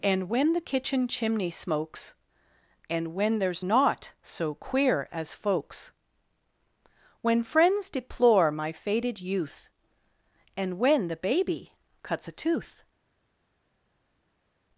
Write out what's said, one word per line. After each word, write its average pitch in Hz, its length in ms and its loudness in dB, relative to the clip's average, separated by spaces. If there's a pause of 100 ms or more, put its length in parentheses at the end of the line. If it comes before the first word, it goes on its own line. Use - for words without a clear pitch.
And 190 260 0
when 277 240 2
the 339 80 0
kitchen 262 460 -2
chimney 220 440 -2
smokes, - 640 -6 (760)
And 165 240 -4
when 214 240 0
there's 185 260 -2
naught 202 520 0 (100)
so 156 320 -6
"queer" 254 560 0
as 160 220 -8
folks! - 580 -4 (1300)
When 233 220 2
friends 370 480 2
deplore 214 600 4
my 156 180 -4
faded 214 500 -2
youth, 180 480 -4 (880)
And 185 240 -4
when 247 300 2
the 165 80 -4
baby 214 560 -2 (300)
cuts - 260 -6
a - 40 -14
tooth. - 520 -4 (1900)